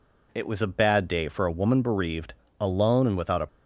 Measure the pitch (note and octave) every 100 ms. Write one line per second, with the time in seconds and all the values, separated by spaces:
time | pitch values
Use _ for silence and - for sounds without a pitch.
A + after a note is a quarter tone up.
0 | _ _ _ A#2 - G#2 G#2 F2+ G#2+ G#2
1 | F2 F2 D#2 - F2+ E2 G2+ C3 A#2+ G2+
2 | E2+ D#2+ D#2+ - _ _ G2+ F#2 G#2+ B2
3 | C3 F#2+ E2+ F2 D2+ _